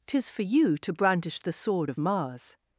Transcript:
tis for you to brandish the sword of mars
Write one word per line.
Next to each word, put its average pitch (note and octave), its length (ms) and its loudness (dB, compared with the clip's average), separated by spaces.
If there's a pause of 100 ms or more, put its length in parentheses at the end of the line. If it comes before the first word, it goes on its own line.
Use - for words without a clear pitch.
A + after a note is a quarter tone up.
tis C4+ 220 -2
for - 140 -6
you G#3 340 4
to - 160 -6
brandish F3 460 2
the E3+ 140 -4
sword F3 380 -2
of C#3 120 -4
mars D3 600 -4 (220)